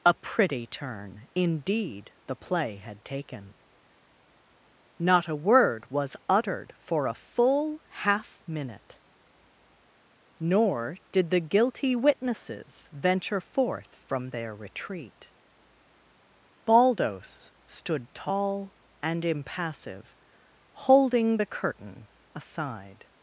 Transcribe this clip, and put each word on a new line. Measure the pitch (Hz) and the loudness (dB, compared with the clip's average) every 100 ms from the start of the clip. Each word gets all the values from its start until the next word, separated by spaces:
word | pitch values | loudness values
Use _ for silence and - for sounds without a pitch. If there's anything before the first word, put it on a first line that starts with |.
A | 175 | 4
pretty | 170 - - 190 127 | 2 -2 0 0 0
turn, | 117 - 139 107 101 104 113 | -6 -8 -8 -8 -10 -14 -8
indeed, | 180 175 160 139 220 190 101 104 _ | 0 0 0 -2 -2 -4 -8 -16 _
the | - | -10
play | 127 - 175 131 98 | -10 -4 -2 -2 -6
had | 104 104 | -14 -14
taken! | - 139 - 113 98 - _ _ _ _ _ _ _ _ _ _ _ _ _ _ | -10 -10 -8 -14 -14 -20 _ _ _ _ _ _ _ _ _ _ _ _ _ _
Not | 170 180 165 | 4 4 2
a | |
word | 151 165 254 180 113 - | -2 4 6 6 0 -2
was | 139 139 - - | -2 -2 -6 2
uttered | 196 220 117 98 - | 2 2 -6 -8 -20
for | - 160 | -2 0
a | 131 | 0
full | 113 - - 247 277 311 302 _ | -4 -6 2 4 4 0 -6 _
half | - 202 202 - - - | -4 0 0 -4 -18 -8
minute; | 156 131 101 _ - _ _ _ _ _ _ _ _ _ _ _ _ _ _ | -6 -6 -10 _ -20 _ _ _ _ _ _ _ _ _ _ _ _ _ _
nor | 165 190 226 127 117 175 _ | 0 2 2 0 -6 -10 _
did | 190 170 | 0 2
the | 180 | 0
guilty | 156 196 254 - 262 | 2 2 2 0 -2
witnesses | 247 277 - 254 226 - 107 - - - | 4 2 2 -4 -6 -8 -12 -12 -20 -18
venture | 143 180 185 - 196 | 0 2 2 0 -6
forth | - - 254 104 101 | -2 -2 -2 -4 -10
from | - _ 131 127 | -20 _ -6 -4
their | 123 113 | -8 -8
retreat. | 107 104 - - 185 113 _ - _ _ _ _ _ _ _ _ _ _ _ _ _ | -10 -12 -12 -10 -10 -12 _ -20 _ _ _ _ _ _ _ _ _ _ _ _ _
Baldos | - 226 254 208 123 95 - - - _ - | 4 6 6 2 0 -2 -12 -18 -20 _ -20
stood | - - 151 117 | -12 -4 -4 -4
tall | - - 196 202 196 196 _ _ _ | -10 -4 -2 -2 -4 -8 _ _ _
and | 156 165 | -4 -2
impassive, | 165 151 139 - 165 147 - 95 - _ _ _ _ _ _ | -2 -4 -6 -8 -8 -8 -12 -12 -16 _ _ _ _ _ _
holding | - - 269 262 240 226 | -8 6 6 6 2 2
the | 220 208 | 0 -2
curtain | - 165 - 101 - 110 _ _ - | -2 -4 -4 -14 -16 -20 _ _ -16
aside. | - - 143 110 98 95 - _ | -12 -8 -6 -8 -14 -20 -20 _